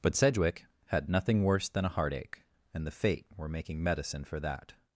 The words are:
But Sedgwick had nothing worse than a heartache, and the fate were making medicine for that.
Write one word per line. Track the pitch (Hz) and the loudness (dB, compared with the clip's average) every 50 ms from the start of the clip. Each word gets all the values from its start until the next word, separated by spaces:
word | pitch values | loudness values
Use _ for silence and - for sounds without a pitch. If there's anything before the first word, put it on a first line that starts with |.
But | - 90 - | 0 2 2
Sedgwick | - 139 139 127 104 82 85 - - - _ _ _ _ | 4 4 4 4 4 2 2 2 -2 -20 _ _ _ _
had | - - 80 71 78 | -2 -2 -2 0 2
nothing | 87 92 - - 110 104 98 | 0 0 2 2 2 4 4
worse | 98 98 98 - - | 4 2 2 0 -2
than | - 98 92 | -2 -2 -2
a | 92 | 0
heartache, | - 92 78 73 69 67 - - - - _ _ _ _ _ _ - | 0 0 -2 0 -2 -4 -8 -10 -16 -20 _ _ _ _ _ _ -8
and | 82 78 | -6 -6
the | 76 | -6
fate | - - - 107 82 - - _ - | -4 0 0 0 0 0 -6 _ -12
were | - 78 | -8 -8
making | 76 80 82 82 - 78 78 82 | -6 -6 -6 -6 -6 -6 -2 0
medicine | 87 85 73 76 - - 71 69 | 0 0 0 -2 -6 -8 -8 -8
for | - 78 76 | -6 -8 -6
that. | 76 76 69 - - - - _ _ _ _ | -4 -4 -6 -6 -10 -20 -20 _ _ _ _